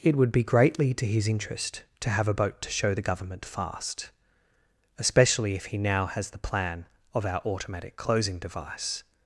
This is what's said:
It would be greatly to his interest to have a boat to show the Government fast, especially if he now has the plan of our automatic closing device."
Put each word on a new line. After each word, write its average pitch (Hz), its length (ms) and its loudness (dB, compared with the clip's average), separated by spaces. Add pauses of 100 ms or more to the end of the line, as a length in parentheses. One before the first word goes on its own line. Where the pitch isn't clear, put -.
It 156 140 4
would 127 160 4
be 120 120 4
greatly 127 520 4
to - 100 -4
his 107 220 2
interest - 560 -4 (160)
to - 100 -2
have 104 180 2
a 104 60 2
boat 101 300 0
to - 80 -8
show 101 260 0
the 101 80 -2
Government 92 440 -6
fast, - 640 -8 (880)
especially 117 560 4
if 92 120 -8
he 107 100 -6
now 98 280 2
has 98 240 -4
the - 80 -16
plan 87 480 -4 (300)
of 107 100 0
our 90 200 -2
automatic 95 520 -6
closing 107 400 0
device." - 680 -8 (220)